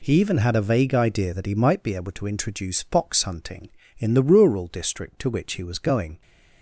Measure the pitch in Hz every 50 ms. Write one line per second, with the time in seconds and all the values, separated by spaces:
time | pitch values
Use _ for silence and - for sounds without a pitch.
0 | - - 139 170 208 208 190 127 101 123 113 113 101 98 117 120 135 131 135 123
1 | 120 117 104 107 95 90 85 95 - 98 104 104 117 139 180 196 _ 117 95 90
2 | 87 98 - - 98 104 104 101 - 117 98 - 98 92 87 - - - - 175
3 | - _ - - - - 90 82 - - 90 - - - _ _ _ _ _ -
4 | 117 107 117 131 131 143 185 214 214 160 104 95 87 87 - 90 82 - - -
5 | 101 - _ _ - 131 113 92 - - - - 90 87 87 - - - 139 117
6 | 87 80 82 - _ _ _ _ _ _ _ _